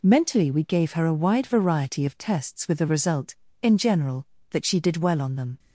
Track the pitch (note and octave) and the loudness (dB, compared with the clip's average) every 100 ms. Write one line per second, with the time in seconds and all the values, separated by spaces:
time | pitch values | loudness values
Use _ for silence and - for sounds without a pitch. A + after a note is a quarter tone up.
0 | F#3+ C4 E4 A3+ D3 C#3+ D#3 F3 E3 E3 | 6 4 4 0 2 0 0 0 0 0
1 | E3 D#3 F3 A#3 B3+ A#3 F#3 D#3 C3+ - | -2 0 0 0 0 0 2 0 -2 -4
2 | C#3 - - F3+ - - - D#3+ D#3 D#3 | -4 -4 -4 -4 -4 -10 -4 -2 0 0
3 | C#3 C3+ - - - _ B3 G#3 A#3 F3+ | 0 -2 -6 -16 -20 _ 2 4 4 2
4 | C#3 C3 - - _ D3 - F#3 F3 E3 | 0 -4 -10 -20 _ -4 0 0 0 0
5 | F3 D#3+ C3+ C3+ B2 B2 _ | 0 0 -2 -4 -6 -10 _